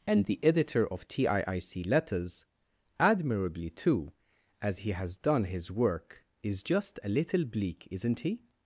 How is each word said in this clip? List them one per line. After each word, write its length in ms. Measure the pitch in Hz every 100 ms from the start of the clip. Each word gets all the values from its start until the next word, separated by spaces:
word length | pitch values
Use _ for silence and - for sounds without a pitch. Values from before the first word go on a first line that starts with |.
| -
And 180 | 107
the 140 | 98 104
editor 460 | 156 165 - 120 107
of 200 | 92 -
tiic 760 | - 123 98 - 92 - 92
Letters, 600 | 87 143 - 92 87 - - _ _ _ _ -
admirably, 680 | 175 208 147 107 92 85 82
too, 420 | - 170 113 76 _ _ _ _ _
as 180 | 104 92
he 120 | 107
has 240 | 92 92
done 280 | 92 147 147
his 240 | 92 87 85
work, 560 | 98 117 82 _ - _ _
is 220 | 104 98
just 360 | - 185 - -
a 60 | 101
little 360 | 113 165 185
bleak, 420 | 139 107 95 82 -
isn't 300 | 92 120 117
he 220 | 160 233 _ _